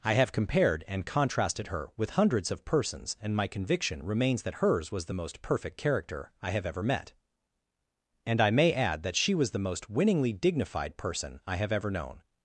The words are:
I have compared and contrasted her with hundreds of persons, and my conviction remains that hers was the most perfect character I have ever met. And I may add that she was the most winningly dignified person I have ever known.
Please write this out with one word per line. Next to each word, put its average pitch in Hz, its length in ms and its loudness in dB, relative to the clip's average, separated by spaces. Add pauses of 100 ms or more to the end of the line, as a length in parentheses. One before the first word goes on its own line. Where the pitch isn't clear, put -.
I 110 100 2
have 123 180 4
compared 107 560 2
and 98 180 -4
contrasted 120 600 0
her 78 280 -6
with 110 160 -2
hundreds 156 380 4
of - 160 -6
persons, - 560 -2
and 107 140 -2
my 104 120 0
conviction 98 560 -4
remains 117 400 0
that 90 120 -4
hers 120 380 2
was 92 160 -4
the - 60 -6
most 87 300 -6
perfect - 340 -4
character 101 560 -4 (100)
I 92 100 -4
have 98 140 0
ever 90 180 -4
met. 120 300 -2 (1120)
And 117 140 2
I 107 100 8
may 147 240 6
add 87 280 0
that 90 140 -4
she - 180 2
was 143 180 2
the 107 60 -4
most 95 320 -4
winningly 139 440 2
dignified 92 640 -2
person 76 480 -6
I 92 100 -2
have 101 160 0
ever 104 180 0
known. 78 320 -6 (240)